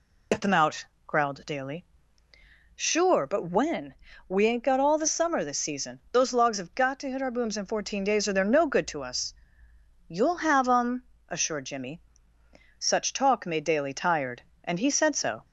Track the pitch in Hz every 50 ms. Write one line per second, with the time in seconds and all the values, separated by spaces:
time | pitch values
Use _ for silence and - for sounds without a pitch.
0 | _ _ _ _ _ _ 214 214 - 202 190 170 156 156 - - - _ _ _
1 | _ - - 156 147 143 139 139 - - 151 139 135 135 147 175 _ _ _ _
2 | _ _ _ _ _ _ - - - - - _ _ _ _ - - - - 302
3 | 359 370 320 190 139 - 196 202 - 170 175 208 277 339 302 180 143 139 - _
4 | - - - - - - 185 196 208 226 240 240 - 277 262 262 269 294 302 302
5 | 320 302 - - 330 339 330 240 165 143 143 - - 165 147 135 - 127 123 131
6 | _ - - 240 262 247 247 240 233 240 214 196 180 170 _ - 262 262 277 -
7 | 285 269 254 262 269 262 226 247 240 220 202 214 196 - 226 214 202 - 220 202
8 | 190 202 214 208 196 208 190 190 190 208 240 311 339 277 - 208 156 - - 147
9 | 131 127 127 - - - - - - _ _ _ - - - - - _ _ _
10 | - - 165 175 240 330 359 330 330 311 294 269 254 254 247 247 240 240 247 247
11 | - - - _ _ _ 175 - - - 165 143 131 - 139 135 127 127 156 175
12 | _ _ _ _ _ _ _ _ _ _ - - _ - _ _ - - 202 180
13 | - - - - 254 277 247 - - 180 160 160 151 165 160 147 139 139 135 -
14 | - 175 170 156 135 123 123 - - _ _ _ - - 175 175 233 285 269 -
15 | 320 311 277 - - 123 110 113 - _